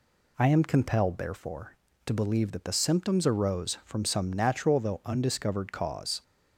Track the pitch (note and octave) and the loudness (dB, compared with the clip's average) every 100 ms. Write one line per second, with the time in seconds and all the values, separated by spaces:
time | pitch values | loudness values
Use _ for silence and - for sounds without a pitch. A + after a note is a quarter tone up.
0 | _ _ _ - B2+ D3+ D#3 C#3 A#2+ A2+ | _ _ _ 2 4 4 4 2 2 2
1 | F#2+ F2+ F2 E2 D#2 D2+ - _ _ _ | 2 0 -8 -8 -10 -12 -14 _ _ _
2 | - A2 G#2 A2+ G#2+ - - - - E3+ | -4 -2 0 0 0 -4 -6 -2 0 0
3 | G3+ F#3+ D3 G#2 G2 F#2 F2 - - A2 | 2 2 2 2 2 0 -4 -10 -6 -4
4 | G#2 G#2+ F#2 F#2+ A#2 C3 D#3+ C#3+ A2 F#2+ | -2 -2 -2 0 0 2 2 2 0 -6
5 | - A#2+ B2+ - G#2+ G2 G2 - E2+ G1+ | -4 -2 -2 -2 -2 -2 -6 -4 -6 -4
6 | - - _ _ _ | -8 -10 _ _ _